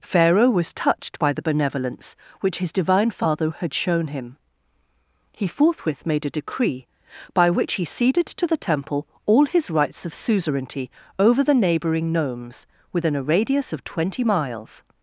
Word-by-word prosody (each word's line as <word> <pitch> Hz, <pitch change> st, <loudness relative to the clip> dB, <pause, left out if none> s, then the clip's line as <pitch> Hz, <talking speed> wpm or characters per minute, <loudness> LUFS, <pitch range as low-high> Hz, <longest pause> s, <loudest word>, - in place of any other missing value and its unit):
Pharaoh 180 Hz, +7 st, +5 dB
was 175 Hz, -8 st, +1 dB
touched -, -, -1 dB
by 145 Hz, -2 st, +2 dB
the -, -, -7 dB
benevolence 140 Hz, -5 st, -2 dB, 0.3 s
which 190 Hz, -3 st, 0 dB
his 180 Hz, -3 st, -1 dB
divine 190 Hz, +4 st, +2 dB
father 155 Hz, -4 st, -1 dB
had 160 Hz, -2 st, -6 dB
shown 170 Hz, -2 st, +1 dB
him; 135 Hz, -3 st, -9 dB, 1.0 s
he 200 Hz, -, -3 dB
forthwith 180 Hz, -, 0 dB
made 150 Hz, -1 st, -1 dB
a 145 Hz, -, -2 dB
decree 150 Hz, -, -3 dB, 0.5 s
by 175 Hz, -1 st, +5 dB
which -, -, +1 dB
he 180 Hz, -, -2 dB
ceded 260 Hz, -, +2 dB
to 345 Hz, -, 0 dB
the 325 Hz, -1 st, +1 dB
temple 145 Hz, -, -2 dB, 0.2 s
all 240 Hz, +8 st, +6 dB
his 325 Hz, -, 0 dB
rights 150 Hz, -1 st, +1 dB
of 170 Hz, -, -5 dB
suzerainty 140 Hz, -, 0 dB, 0.3 s
over 240 Hz, +7 st, +5 dB
the 290 Hz, 0 st, +3 dB
neighboring 165 Hz, -6 st, +1 dB
nomes 125 Hz, -7 st, -3 dB, 0.3 s
within 165 Hz, -4 st, 0 dB
a 140 Hz, -, -2 dB
radius 225 Hz, -, +1 dB
of 155 Hz, -, -6 dB
twenty 185 Hz, +9 st, -2 dB
miles. 145 Hz, -, -2 dB
165 Hz, 160 wpm, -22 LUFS, 145-205 Hz, 1.0 s, all